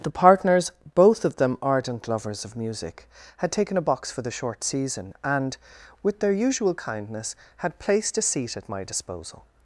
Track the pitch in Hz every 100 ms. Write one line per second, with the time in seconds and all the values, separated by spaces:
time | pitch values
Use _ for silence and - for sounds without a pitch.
0 | 156 - 180 190 190 180 170 _ - -
1 | 196 220 175 - 131 127 139 135 127 117
2 | - 110 107 104 101 117 113 107 82 -
3 | - - - - 175 - 202 190 151 -
4 | - - 120 - 123 107 - 139 135 113
5 | 95 - 139 143 135 - - - - -
6 | 202 202 202 202 247 262 196 170 - 107
7 | 104 110 110 - - - 175 - - 202
8 | - - - 151 120 104 - 98 95 80
9 | - 87 82 - - _